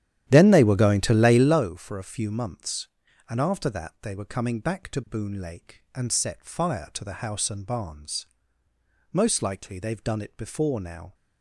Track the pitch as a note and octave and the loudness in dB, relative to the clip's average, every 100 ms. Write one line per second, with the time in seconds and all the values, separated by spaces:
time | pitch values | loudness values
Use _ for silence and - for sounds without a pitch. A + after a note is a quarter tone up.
0 | _ _ _ C3+ G#3 F#3 G#2+ G2 G#2 G2+ | _ _ _ 8 10 8 6 6 4 4
1 | - A2 A#2 A#2+ C3+ D#3+ G2+ A#2+ - G2+ | 2 4 6 6 6 2 0 -8 -12 -12
2 | F#2 - G#2+ A2 A2+ D2 - - - _ | -12 -8 -6 -6 -8 -10 -10 -10 -12 _
3 | _ _ _ A#2 D#3 G3 D3 G2+ E2 _ | _ _ _ -4 -2 -2 -4 -4 -10 _
4 | A2 F#2+ G2+ B2+ A#2+ A#2 D#3 F#3 - C#3 | -12 -10 -8 -4 -4 -4 -4 -6 -6 -10
5 | A#2 A2 G#2 G2+ F2 F2 - - _ B2+ | -8 -8 -6 -8 -10 -14 -20 -20 _ -8
6 | B2 - A2+ - - - F3 A2 D#2 - | -4 -4 -4 -8 -14 -4 -4 -4 -8 -12
7 | G2+ F#2 A2+ G#2 - G#2 F#2+ B2 F2+ D2+ | -12 -8 -8 -6 -6 -8 -6 -6 -6 -12
8 | D2+ - - _ _ _ _ _ _ _ | -10 -10 -12 _ _ _ _ _ _ _
9 | _ F3 A3+ - G#2 G2 - F#2 A2 A2+ | _ 0 0 0 -4 -6 -12 -10 -8 -6
10 | A#2 A2 G#2 - G#2+ - D3+ A#2+ F2 E2+ | -4 -4 -6 -14 -12 -4 -2 -2 -8 -12
11 | E2+ _ _ _ | -16 _ _ _